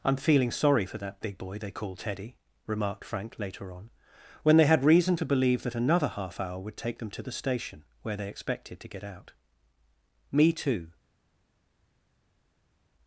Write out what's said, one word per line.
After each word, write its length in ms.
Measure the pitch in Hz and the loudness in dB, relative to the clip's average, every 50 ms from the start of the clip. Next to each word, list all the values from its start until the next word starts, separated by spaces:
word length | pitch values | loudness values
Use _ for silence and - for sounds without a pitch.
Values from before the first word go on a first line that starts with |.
| - | 0
"I'm 140 | 139 135 | 0 -2
feeling 340 | - - - 151 139 127 120 | 0 2 4 4 4 4 0
sorry 340 | - - - 147 143 120 95 | -2 2 2 4 4 4 0
for 120 | 95 - | -2 -6
that 240 | 104 101 98 95 _ | -8 -8 -10 -8 _
big 180 | - 104 98 | -8 -8 -6
boy 220 | - 98 92 98 104 | -8 -8 -8 -6 -6
they 140 | 104 101 - | -8 -8 -6
call 240 | - 110 98 92 | -6 -8 -8 -8
Teddy," 400 | - - 110 98 - 101 120 - _ _ _ _ _ _ | -6 -6 -6 -6 -6 -10 -14 -14 _ _ _ _ _ _
remarked 360 | - 107 107 104 101 98 - - | -6 -4 -2 -2 -2 -4 -6 -8
Frank 340 | - - 98 98 110 - | -8 -6 -6 -6 -8 -8
later 360 | - 107 95 - - 101 92 90 | -8 -8 -8 -8 -10 -12 -12 -10
on, 180 | 90 104 113 _ _ _ _ - - - - - - _ | -12 -14 -16 _ _ _ _ -20 -20 -20 -20 -20 0 _
when 120 | 151 156 | 8 8
they 100 | 160 156 | 8 8
had 200 | 143 160 135 131 | 8 6 4 6
reason 320 | 151 160 180 170 185 180 | 6 6 6 6 4 0
to 100 | 160 147 | 0 2
believe 380 | 127 139 131 131 127 123 120 - | 0 2 2 4 2 2 2 0
that 120 | 123 107 | -4 -2
another 340 | 117 120 131 165 180 160 117 | 0 2 2 2 2 2 -2
half 300 | - 107 95 92 - - | -2 -6 -6 -6 -6 -6
hour 200 | 95 90 90 92 | -6 -6 -6 -8
would 180 | 95 107 - | -8 -10 -10
take 220 | - - 123 120 - | -6 -6 -6 -6 -4
them 100 | 117 104 | -10 -10
to 120 | - - 107 | -8 -10 -10
the 80 | 127 | -10
station 520 | - - - 139 127 123 - - - 78 - _ _ _ - | -10 -6 -4 -4 -4 -4 -4 -10 -14 -16 -20 _ _ _ -6
where 140 | 117 104 | -6 -4
they 120 | 101 101 98 | -4 -6 -8
expected 500 | - - - - 127 120 _ - - - | -8 -8 -6 -6 -6 -6 _ -16 -14 -14
to 100 | - 98 | -12 -12
get 140 | - 95 104 | -10 -10 -10
out. 300 | 101 92 92 - - _ _ _ _ _ _ _ _ _ _ _ _ _ _ _ _ _ _ _ _ | -10 -12 -14 -18 -20 _ _ _ _ _ _ _ _ _ _ _ _ _ _ _ _ _ _ _ _
"Me, 220 | - 143 151 165 165 | 2 4 4 4 4
too 380 | - - 143 120 90 82 80 - _ _ _ _ _ _ _ _ _ _ _ _ _ _ _ _ _ _ _ _ _ _ _ _ _ _ _ _ _ _ _ _ _ _ _ _ _ _ _ _ _ _ | 0 -2 -2 -2 -2 -4 -10 -18 _ _ _ _ _ _ _ _ _ _ _ _ _ _ _ _ _ _ _ _ _ _ _ _ _ _ _ _ _ _ _ _ _ _ _ _ _ _ _ _ _ _